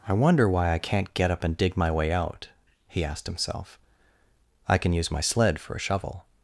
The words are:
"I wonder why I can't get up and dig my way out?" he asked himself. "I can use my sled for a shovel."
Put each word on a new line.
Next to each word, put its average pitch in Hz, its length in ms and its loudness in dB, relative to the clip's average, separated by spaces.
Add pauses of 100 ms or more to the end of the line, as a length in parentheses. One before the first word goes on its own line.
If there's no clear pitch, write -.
"I 98 60 0
wonder 131 360 4
why 87 240 2
I 82 60 0
can't 95 340 -2
get 90 180 2
up 87 120 -2
and 82 120 0
dig 92 220 0
my 85 140 2
way 78 200 0
out?" 87 380 -4 (380)
he 90 160 -4
asked 76 240 -6
himself. - 520 -8 (880)
"I 92 120 4
can 87 140 2
use 85 180 0
my 76 100 -2
sled 98 400 2
for - 160 -10
a - 40 -8
shovel." - 460 -4 (180)